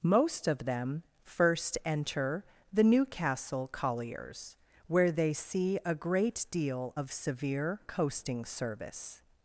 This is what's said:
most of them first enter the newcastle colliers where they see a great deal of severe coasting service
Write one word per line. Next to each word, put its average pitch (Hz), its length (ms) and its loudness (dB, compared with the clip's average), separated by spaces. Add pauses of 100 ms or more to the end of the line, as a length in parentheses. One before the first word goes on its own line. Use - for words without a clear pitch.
most 226 440 4
of 139 180 -2
them 127 380 -2 (200)
first - 640 2
enter 151 580 -2 (300)
the 214 100 6
newcastle 170 880 2
colliers 120 880 -6 (300)
where 175 240 4
they 160 200 2
see 185 540 0
a 175 80 0
great 185 560 0
deal 131 460 -2
of 139 160 -4
severe 143 760 -2
coasting 127 580 -2
service - 760 -8 (240)